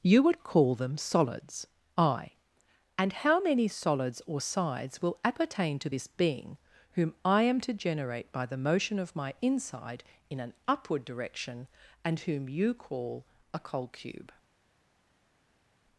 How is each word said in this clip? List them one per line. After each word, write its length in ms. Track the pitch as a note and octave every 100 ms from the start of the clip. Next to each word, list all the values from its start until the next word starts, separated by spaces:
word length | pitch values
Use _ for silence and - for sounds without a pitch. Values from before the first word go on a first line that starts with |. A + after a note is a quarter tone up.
You 220 | F3+ A3+
would 200 | D4+ E4+
call 320 | - F3 C3
them 220 | A#2+ B2+ D3
solids. 680 | - F3 C3 - - - - _ _ -
I. 340 | D#3+ B2 - _ _ _ _ _ _ -
And 160 | G3
how 260 | - D4 E4+
many 280 | F#4+ C4 A3
solids 540 | - - C#3 B2+ A#2
or 160 | - D3
sides 600 | - - E3+ B2 C3 -
will 180 | F3 -
appertain 560 | A#3+ B3 E4 - E3 C#3+
to 100 | D3
this 200 | C3+ -
Being 500 | - F3 B2+ - C#3 _ - _
whom 220 | - E3 -
I 180 | F#3 G3+
am 180 | A#3+ B3+
to 120 | -
generate 600 | G#3+ F3 D#3 C3 A#2+ -
by 120 | C3
the 120 | B2 C3
motion 420 | C3+ F3+ - G3+
of 160 | F3
my 200 | D#3+ C#3 -
inside 600 | B3 C4+ - A#2+ A#2+ B2 - _ _
in 100 | C3+
an 120 | A#2+ - -
"upward" 380 | C#4+ - D3+
direction, 640 | A#2+ B2 A#2 - - A#2+ B2+ _ - _
and 160 | E3+ D#3+
whom 280 | - D3 C3
you 260 | D3 G#3+
call 500 | A#3+ - C3 A#2+ A#2+ - _ _
a 60 | D#3+
cold 340 | - C3+ B2+
Cube? 400 | - - - - _ _ _ _ _ _ _ _ _ _ _ _ _ _ _ _